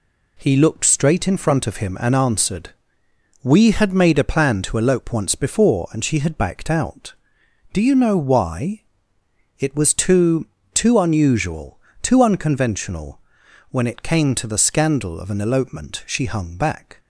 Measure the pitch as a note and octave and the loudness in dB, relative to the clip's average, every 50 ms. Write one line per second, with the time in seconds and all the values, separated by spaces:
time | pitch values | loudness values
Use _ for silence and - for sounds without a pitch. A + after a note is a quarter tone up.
0 | _ _ _ _ _ _ _ - - C#3+ C3+ C3+ D3 D#3 - - - - - - | _ _ _ _ _ _ _ -4 -2 0 4 4 4 2 2 0 0 0 0 2
1 | - C#3 D#3+ F3+ - F#3+ G3 E3+ - D#3+ C#3+ C3 - A2+ F#2+ - G#2 F#2+ F#2 - | 2 2 2 2 0 -2 -4 -2 0 0 0 0 -2 -4 -6 -6 -6 -6 -6 -4
2 | - A#2+ C3 C3+ C3+ B2 A2 - - - G2 E2 - - _ _ _ _ _ _ | -2 0 2 2 2 0 0 -2 -2 -4 -4 -10 -12 -18 _ _ _ _ _ _
3 | _ _ _ _ _ _ _ _ - B2 C#3+ G3 A3+ A#3 F#3 - G#3+ F#3+ F#3 F#3+ | _ _ _ _ _ _ _ _ 2 4 6 6 6 6 4 2 0 0 2 2
4 | F3+ E3+ D3+ C#3+ C3 - - E3 D3+ C#3 A2+ G2 F#2 - - A2+ A2 C3 C3 A2+ | 4 4 4 2 0 0 0 0 2 2 0 -2 -4 -4 -4 0 0 0 0 -2
5 | _ - - A2 G2 E2 - - D3 C3 - - G#3+ F3+ A#2 F2 - - - E3 | _ -6 -6 -4 -4 -4 -4 -4 -4 -4 0 2 2 2 2 0 -4 -8 -8 -8
6 | D#3 - D#3+ D3+ C3+ E3+ D3+ - A2 F2+ - - - - D#3+ E3 B2+ D#2 - - | -6 -4 -4 -2 -2 -4 -4 -4 -6 -6 -6 -8 -4 -2 -2 -2 -2 -4 -8 -14
7 | - - - _ _ _ _ _ _ _ _ _ _ - - F#3 A3 C4 C#4+ C4 | -20 -20 -20 _ _ _ _ _ _ _ _ _ _ -6 -4 0 2 2 2 4
8 | B3+ A3 G3+ F3+ C#3+ C3 C3 A#2+ F#2+ D#2+ D#2+ E2+ A#2+ F#3 G#3+ - _ _ _ _ | 2 2 2 0 2 2 2 2 2 0 -4 -6 -6 -6 -8 -10 _ _ _ _
9 | _ _ _ _ _ _ _ _ _ _ _ _ C#3 C#3 - D3 D3+ - - - | _ _ _ _ _ _ _ _ _ _ _ _ -6 -4 -2 0 0 0 0 0
10 | - - F#3 F3+ F3 E3+ E3 D#3+ - _ _ _ _ _ _ - - A3+ A#3+ G#3+ | 2 2 4 4 4 2 0 -2 -4 _ _ _ _ _ _ 0 2 2 2 4
11 | F3+ E3 D#3 D3+ D3+ C#3 B2 G#2+ - F#2 D#2+ D#2 D2 C2+ _ _ _ _ _ - | 2 2 2 2 4 4 2 0 -2 -6 -8 -10 -12 -16 _ _ _ _ _ -12
12 | - - A#3+ C4 B3 A3 G3 - - D#3 C#3+ B2 C3 A#2+ G2+ - - - F#2 D#2 | -2 2 4 4 4 4 2 0 0 -2 0 0 0 -2 -2 -4 -6 -8 -8 -10
13 | D#2 C#2 - _ _ _ _ _ _ _ - _ _ _ - C3 A#2 A#2 - - | -10 -12 -16 _ _ _ _ _ _ _ -20 _ _ _ -4 -2 -2 -2 -4 -8
14 | - - E3 E3 D3+ C#3 B2 - - A2 G#2+ G2+ - - - D#3 D#3 D#3 D#3 B2 | -4 -2 0 2 2 0 0 -2 -4 -4 -2 -2 -2 0 0 0 2 2 0 0
15 | G#2+ F2+ E2 E2+ F2 G2 G#2 G2+ G#2 A2 C3 C3+ B2+ - - D2+ D2 C2 - - | -2 -6 -8 -8 -8 -6 -4 -4 -2 0 0 0 -2 -4 -8 -16 -14 -14 -14 -14
16 | - - - - C#3 A2 - G#2+ F2+ E2+ F2 F#2 D3 D#3 - - _ _ - _ | -12 -10 -6 -6 -4 -4 -4 -6 -6 -8 -6 -4 -4 -4 -4 -8 _ _ -20 _
17 | _ | _